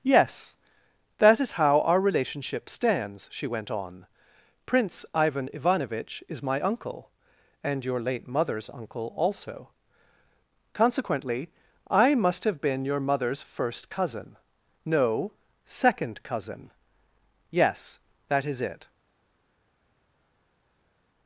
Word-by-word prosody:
"Yes, 270 0 +4 0.6
that 215 +1 +9
is 275 -5 0
how 150 -2 +5
our 175 +3 +4
relationship 145 -8 -1
stands," 110 - -1
she - - -6
went 115 -5 -4
on. 90 -3 -7 0.6
"Prince 250 -8 +1
Ivan 155 -4 +2
Ivanovitch 140 -11 -1
is - - -8
my 135 -1 -1
uncle, 230 - -4 0.5
and 140 -3 -2
your 125 -1 -1
late 125 +1 -4
mother's 125 -5 -1
uncle 115 0 -9
also. 185 +5 -3 1.0
Consequently 160 - 0 0.4
I 245 +9 +6
must 180 -6 +2
have 205 -9 +1
been 135 -2 -1
your 140 +1 -1
mother's 140 0 -1
first 120 -1 -5
cousin - - -4 0.5
no, - - +1 0.3
second - - +1
cousin. - - -8 0.8
Yes, - - +1 0.3
that 140 -1 +2
is 140 -4 -4
it. - - -6
140 Hz, 105 wpm, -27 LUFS, 125-190 Hz, 1.0 s, that